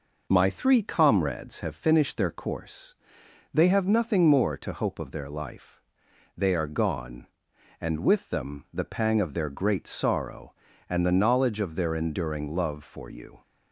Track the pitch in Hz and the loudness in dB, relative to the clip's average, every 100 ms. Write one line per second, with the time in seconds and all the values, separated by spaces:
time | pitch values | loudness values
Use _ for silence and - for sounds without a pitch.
0 | _ _ _ 95 95 - 262 254 202 - | _ _ _ 4 4 0 2 2 2 2
1 | 151 104 73 57 - - 82 - 160 160 | 4 4 0 -4 -10 -8 -8 -2 2 2
2 | 143 - 90 - 113 71 - - - _ | 2 0 -2 -2 -6 -6 -8 -18 -20 _
3 | _ - - - _ 143 175 196 185 220 | _ -20 -20 -20 _ 2 4 4 2 0
4 | 226 196 165 143 87 71 - 104 104 - | 2 4 6 6 2 -2 -8 -4 -4 -4
5 | 73 76 69 76 69 53 - _ _ _ | -8 -6 -6 -6 -8 -10 -20 _ _ _
6 | _ _ _ - 95 87 78 76 104 69 | _ _ _ -2 0 2 -2 0 0 0
7 | 62 60 - _ _ _ _ _ 82 78 | -6 -12 -16 _ _ _ _ _ -2 0
8 | 107 202 _ 82 67 71 - 87 87 - | 2 0 _ -6 -4 -10 -8 -8 -6 -2
9 | 110 110 87 71 78 71 98 98 - - | 0 2 0 -2 -4 -2 0 -2 -4 -4
10 | 131 90 62 55 60 _ _ _ _ 90 | -2 0 -4 -10 -18 _ _ _ _ 0
11 | 90 92 107 127 131 107 92 80 85 80 | 2 4 4 4 2 0 -4 -2 -2 0
12 | 80 76 80 76 73 82 82 76 - - | -2 -2 -2 -4 -4 -2 -2 -4 -12 -14
13 | 60 57 55 52 _ _ _ | -12 -14 -16 -20 _ _ _